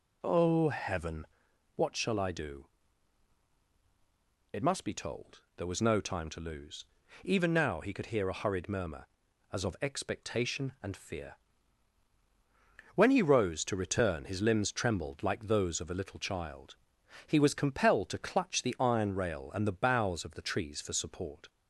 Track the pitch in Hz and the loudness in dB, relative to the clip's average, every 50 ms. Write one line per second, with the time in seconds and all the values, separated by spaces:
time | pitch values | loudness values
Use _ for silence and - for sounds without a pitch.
0 | _ _ _ _ - 190 180 170 170 165 165 165 160 151 123 - - - 95 90 | _ _ _ _ -2 2 4 4 4 6 4 4 2 2 0 -2 -4 -2 -4 -2
1 | 80 82 80 78 78 _ _ _ _ _ _ _ _ _ _ - 160 143 - - | -2 -4 -6 -6 -10 _ _ _ _ _ _ _ _ _ _ -2 -2 -2 -2 -4
2 | - - 113 104 95 95 87 82 76 73 69 69 69 _ _ _ _ _ _ _ | -2 -2 0 0 -2 -2 -4 -6 -8 -10 -10 -14 -16 _ _ _ _ _ _ _
3 | _ _ _ _ _ _ _ _ _ _ _ _ _ _ _ _ _ _ _ _ | _ _ _ _ _ _ _ _ _ _ _ _ _ _ _ _ _ _ _ _
4 | _ _ _ _ _ _ _ _ _ _ - 104 120 165 190 - - - 95 - | _ _ _ _ _ _ _ _ _ _ -6 0 2 2 0 0 -4 -6 -6 -6
5 | - 76 60 - - - - - _ _ _ - 85 87 90 87 113 117 110 101 | -6 -8 -8 -8 -12 -18 -20 -20 _ _ _ -6 -4 -4 -2 2 4 4 4 4
6 | - - 98 87 80 80 - 85 82 82 80 71 73 78 - - - _ _ _ | 2 -2 -4 -4 -4 -6 -10 -10 -10 -10 -10 -10 -12 -16 -16 -18 -18 _ _ _
7 | _ _ - - - 180 185 196 175 170 165 165 156 123 90 76 - 104 95 - | _ _ -20 -14 -4 0 0 2 2 2 2 2 2 2 0 -2 -6 -8 -8 -8
8 | 107 - 113 107 95 92 92 - - 110 98 90 85 - 101 95 90 82 73 65 | -8 -4 -2 -2 -2 -2 -4 0 0 0 0 0 -2 -2 -4 -4 -4 -6 -8 -10
9 | - _ _ _ _ _ _ _ _ _ - 101 92 95 78 - - 139 - - | -14 _ _ _ _ _ _ _ _ _ -6 -4 -4 -4 -2 -2 -6 -4 -4 -6
10 | - - 120 - _ - - 117 120 - - - 139 131 - _ - 101 95 - | -6 -6 -6 -8 _ -4 -2 -2 -2 -2 -2 -4 -6 -6 -6 _ -8 -8 -8 -10
11 | - - - 76 71 67 - _ _ _ _ _ _ _ _ _ _ _ _ _ | -12 -12 -10 -10 -10 -12 -16 _ _ _ _ _ _ _ _ _ _ _ _ _
12 | _ _ _ _ _ _ _ _ _ _ _ _ _ _ _ - - - - - | _ _ _ _ _ _ _ _ _ _ _ _ _ _ _ -20 -20 -4 4 6
13 | 208 254 277 262 190 143 143 127 104 87 80 - - - 107 92 92 - - - | 6 6 8 6 8 8 8 6 6 4 0 -4 -4 -4 -2 -2 -2 -2 2 2
14 | 120 104 85 76 67 - 95 92 104 113 113 107 101 - - - - 123 110 92 | 4 2 2 -2 -4 -6 -4 0 2 2 4 2 2 -2 -4 -2 0 0 0 0
15 | 78 69 69 - - 95 104 - 104 98 113 104 95 87 80 - 85 78 90 92 | -2 -6 -8 -4 -2 -2 -2 -2 0 0 2 2 2 0 -2 -4 -6 -4 -4 -4
16 | 95 - - 85 - - 101 90 85 76 69 67 69 - - _ _ _ _ _ | -4 -6 -8 -8 -6 -4 -4 -4 -4 -8 -10 -14 -18 -20 -20 _ _ _ _ _
17 | _ _ - - - - - 151 143 143 - - - 143 135 - - 226 180 113 | _ _ -20 -20 -4 2 4 6 6 6 4 2 -2 -2 0 4 4 4 4 4
18 | 92 - - 95 - - - 196 180 - - - - 127 113 - 131 123 120 113 | 0 -4 -6 -8 -8 -2 -2 -2 -2 0 -4 -2 -2 -2 0 2 2 4 4 4
19 | 107 101 95 95 92 87 78 69 67 71 - 101 107 104 92 - - 127 127 120 | 2 0 0 0 -2 -2 -4 -6 -8 -6 -2 0 0 0 0 2 2 4 4 4
20 | 107 95 87 80 - 85 - - - - - 113 85 73 73 - - - - - | 2 0 -2 -4 -8 -10 -12 -8 -8 -4 -4 -2 -4 -4 -8 -10 -8 -4 -4 -4
21 | - - - - 95 76 71 76 - - _ _ _ | -4 -6 -8 -8 -8 -8 -8 -12 -18 -20 _ _ _